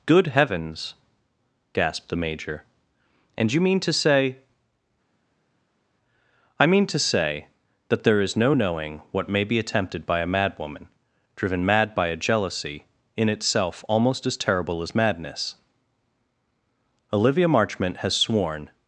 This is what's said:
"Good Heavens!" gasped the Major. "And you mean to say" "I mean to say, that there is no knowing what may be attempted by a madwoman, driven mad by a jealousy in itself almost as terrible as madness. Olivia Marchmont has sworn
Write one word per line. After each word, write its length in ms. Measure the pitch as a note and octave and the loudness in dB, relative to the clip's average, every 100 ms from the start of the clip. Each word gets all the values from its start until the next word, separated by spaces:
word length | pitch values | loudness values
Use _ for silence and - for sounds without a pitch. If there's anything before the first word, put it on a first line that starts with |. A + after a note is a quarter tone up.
| - | 6
"Good 200 | E3+ F3+ | 4 6
Heavens!" 680 | B2+ C#3+ F2+ D#2+ E2 - - _ _ _ _ _ _ _ | 2 2 0 -6 -10 -14 -18 _ _ _ _ _ _ _
gasped 360 | - E2 - - | -2 -2 -2 -6
the 60 | |
Major. 500 | E2+ E2 D#2 - D2+ _ _ _ _ _ _ _ - | -4 -4 -6 -8 -10 _ _ _ _ _ _ _ -4
"And 160 | A2+ | 0
you 80 | C#3+ | 2
mean 180 | F#3 F#3+ | 2 0
to 120 | F3+ | 0
say" 460 | D#3 D#3+ C#3 C3+ C3 _ _ _ _ _ _ _ _ _ _ _ _ _ _ _ _ _ _ _ _ _ _ | 0 2 2 0 -6 _ _ _ _ _ _ _ _ _ _ _ _ _ _ _ _ _ _ _ _ _ _
"I 80 | C#3+ | 4
mean 180 | G3 G3 | 4 2
to 120 | D3+ | -2
say, 480 | - G#2 D#2 D2+ - _ _ _ _ | 0 0 0 -4 -10 _ _ _ _
that 140 | A#2 | 2
there 180 | A#2+ G#2 | 4 4
is 160 | G2 A2 | 2 2
no 160 | A#2+ | 2
knowing 520 | D3 F#2+ E2 D2+ D#2 - | 2 0 -2 -6 -10 -6
what 160 | G2 F#2 | -4 0
may 160 | G2+ | -2
be 160 | G#2 A#2 | 0 -2
attempted 440 | G#2+ A2 F#2 F2 | 0 -2 -2 -6
by 140 | D#2+ E2+ | -2 -2
a 80 | E2+ | 0
madwoman, 640 | F#2+ G2 E2+ D2+ C#2+ - _ _ _ _ - | 0 -2 -4 -12 -12 -18 _ _ _ _ -6
driven 280 | G2 F2+ | -4 0
mad 300 | F#2 G#2+ G#2+ | 2 2 2
by 140 | G#2 E2+ | -2 -2
a 80 | E2 | -2
jealousy 680 | - A2+ F#2 - D2+ D2 _ _ _ | -2 0 -2 -6 -10 -12 _ _ _
in 140 | - A2 | -2 -2
itself 560 | G#2+ - A2+ F2+ - - | 0 -2 -2 -2 -6 -2
almost 400 | G#2+ B2 B2+ C3 | 2 2 0 -6
as 100 | - | -4
terrible 460 | - F#2 E2 E2+ | -2 0 -2 -4
as 100 | E2 | -4
madness. 640 | A2+ A2 E2+ D2+ - - - _ _ _ _ _ _ _ _ _ _ _ _ _ _ _ | 0 0 -2 -10 -10 -12 -12 _ _ _ _ _ _ _ _ _ _ _ _ _ _ _
Olivia 340 | G#2 A#2+ D3 F3 | 2 4 4 4
Marchmont 520 | C3+ G2+ - F#2 - | 4 2 0 -4 -2
has 180 | G2 - | -4 -2
sworn 520 | - A2 E2+ D#2 D2+ _ | 0 0 0 -6 -12 _